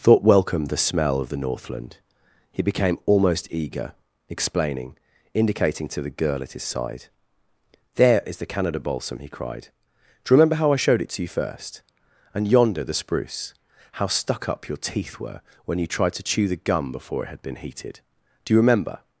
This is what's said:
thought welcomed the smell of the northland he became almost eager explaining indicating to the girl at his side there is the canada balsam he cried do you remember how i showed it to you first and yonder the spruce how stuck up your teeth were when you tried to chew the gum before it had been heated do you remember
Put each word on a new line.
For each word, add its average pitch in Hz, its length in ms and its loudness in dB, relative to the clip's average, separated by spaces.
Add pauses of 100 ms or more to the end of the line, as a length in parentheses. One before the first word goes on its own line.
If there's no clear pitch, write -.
thought 117 220 8
welcomed 92 460 4
the 71 80 -4
smell 73 420 0
of 64 100 -6
the 71 80 -6
northland 62 600 -8 (540)
he - 120 -4
became 92 420 0
almost 98 460 2
eager 73 420 -6 (360)
explaining 71 680 -4 (380)
indicating 98 540 0
to - 120 -6
the 71 80 -6
girl 71 320 -2
at 67 120 -12
his - 100 -12
side 60 420 -8 (920)
there 120 280 6
is 85 120 -8
the 85 100 -8
canada 87 320 -2
balsam 64 400 -6
he 69 100 -12
cried 58 380 -10 (560)
do - 100 4
you 131 40 10
remember 160 180 6
how 151 180 2
i - 20 6
showed 127 280 2
it - 80 -8
to - 100 -6
you 85 60 -4
first - 560 -8 (500)
and 104 140 -2
yonder 110 360 4
the 69 120 -6
spruce - 580 -6 (380)
how - 160 -2
stuck - 420 -2
up - 180 -6
your 73 120 -6
teeth - 400 -6
were 52 220 -12 (240)
when 85 120 -2
you 87 80 0
tried 87 280 0
to - 100 -12
chew - 240 0
the 90 80 -2
gum 82 360 -2
before 64 340 -6
it - 40 -14
had - 140 -16
been 67 140 -8
heated - 420 -14 (440)
do 110 120 2
you - 20 8
remember 117 440 2 (180)